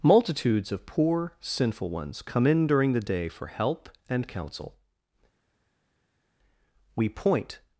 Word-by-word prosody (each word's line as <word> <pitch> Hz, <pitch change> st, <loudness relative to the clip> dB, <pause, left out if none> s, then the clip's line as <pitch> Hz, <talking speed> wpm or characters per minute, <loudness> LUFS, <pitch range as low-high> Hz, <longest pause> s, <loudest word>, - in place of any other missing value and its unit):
Multitudes 140 Hz, -, +5 dB
of 100 Hz, 0 st, -6 dB
poor, 170 Hz, +2 st, 0 dB
sinful 110 Hz, -, -1 dB
ones 80 Hz, -4 st, -7 dB
come 120 Hz, +1 st, +1 dB
in 160 Hz, +2 st, +5 dB
during 135 Hz, -3 st, +4 dB
the 120 Hz, -, +1 dB
day 90 Hz, -4 st, -2 dB
for -, -, -11 dB
help -, -, -3 dB, 0.2 s
and 125 Hz, -1 st, -1 dB
counsel. -, -, -10 dB, 2.2 s
We 110 Hz, -1 st, +1 dB
point -, -, -1 dB
125 Hz, 125 wpm, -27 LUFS, 100-155 Hz, 2.2 s, Multitudes